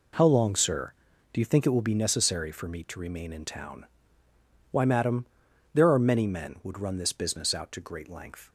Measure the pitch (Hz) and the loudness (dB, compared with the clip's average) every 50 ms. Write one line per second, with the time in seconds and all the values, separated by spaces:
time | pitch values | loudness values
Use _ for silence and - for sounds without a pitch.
0 | _ _ - - 165 160 139 120 113 104 98 - - - 82 71 64 - _ _ | _ _ 2 6 6 8 8 6 4 2 2 0 0 0 0 -4 -6 -10 _ _
1 | _ _ _ _ _ _ - 120 113 - - 147 - 139 127 120 104 113 107 107 | _ _ _ _ _ _ -4 -4 0 4 2 4 4 4 2 2 0 0 0 0
2 | 110 110 - 120 - - 92 85 78 78 78 - - 87 87 85 82 - - - | 0 0 0 0 0 0 0 -2 -6 -8 -8 -10 -10 -8 -8 -10 -10 -12 -10 -10
3 | 87 87 87 82 85 82 80 80 78 - - - 73 73 67 - - _ _ _ | -8 -8 -8 -8 -8 -8 -10 -10 -12 -12 -10 -10 -12 -12 -14 -16 -18 _ _ _
4 | _ _ _ _ _ _ _ _ _ _ _ _ _ _ - 143 131 131 127 120 | _ _ _ _ _ _ _ _ _ _ _ _ _ _ -2 2 2 4 4 2
5 | 117 120 120 123 120 _ _ _ _ _ _ _ _ _ - 151 165 170 147 131 | 2 2 0 -2 -4 _ _ _ _ _ _ _ _ _ 4 6 6 6 6 6
6 | 120 127 123 113 110 101 92 82 - - - 92 - 95 87 98 101 98 95 92 | 4 4 4 2 2 0 -2 -4 -6 -10 -14 -12 -12 -12 -8 -6 -6 -4 -4 -2
7 | 90 - - - 90 82 - 85 80 - - 82 78 _ - - 80 - 85 78 | -4 -4 -4 -4 -6 -6 -6 -4 -4 -4 -4 -4 -8 _ -12 -14 -12 -12 -12 -12
8 | 76 - 87 80 - - - - - - | -12 -12 -14 -14 -14 -16 -18 -20 -20 -20